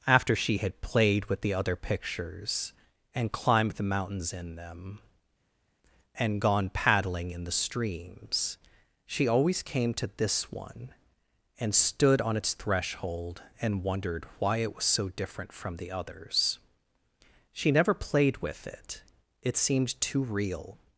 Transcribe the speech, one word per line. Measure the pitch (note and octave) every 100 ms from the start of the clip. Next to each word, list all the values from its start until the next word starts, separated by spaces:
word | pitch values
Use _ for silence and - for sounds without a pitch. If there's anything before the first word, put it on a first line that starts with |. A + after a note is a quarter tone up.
| -
After | C3 -
she | A2+ - G2+
had | G2 -
played | - A#2+ G#2+ G2+
with | - G2
the | G#2
other | F#2+ F#2+
pictures, | F2+ - G2+ - - E2+ F2 - - - _ _ _ _
and | C3 A2+
climbed | - - A2+ A2
the | -
mountains | G2+ G2 F#2+ G2 F2
in | F2+ F2
them, | E2 E2+ E2+ F#2 G#2 - _ _ _ _ _ _ _ _ _ _ -
and | A2+ G#2
gone | G#2+ G2+ F#2+
paddling | - - G#2 F#2+ F2 F2+
in | F2
the | E2+
streams, | - - B2 A2+ E2+ F2 - - - - - _ - _ _ -
she | - B2
always | A#2+ D#3+ F#3
came | - C3 A#2+
to | A2+ G#2 -
this | G#2+ - -
one | - G2 A2+ B2 - _ _ _ _ _ _
and | A2+
stood | - - - C#3 C3+
on | A2+ A2
its | -
threshold | - - F#2 - - F#2 E2+ E2+ F2 - -
and | A2+ G2
wondered | F#2+ F#2+ F#2 E2 - -
why | G2 A2+
it | A2+
was | -
so | - - G2
different | - F#2+ - F2+
from | - G2 E2+
the | F2
others. | F#2 F2+ F2+ - - - - _ _ _ _ _ _ - _ _
She | - D#3+
never | C#3+ F3+
played | F#3+ - D3 C#3+ -
with | D2+ - -
it. | - - - - _ _ _
It | B2+ -
seemed | - C3+ B2+ -
too | - C#3
real. | B2+ G2+ G2+ D#2+ F#2+ - _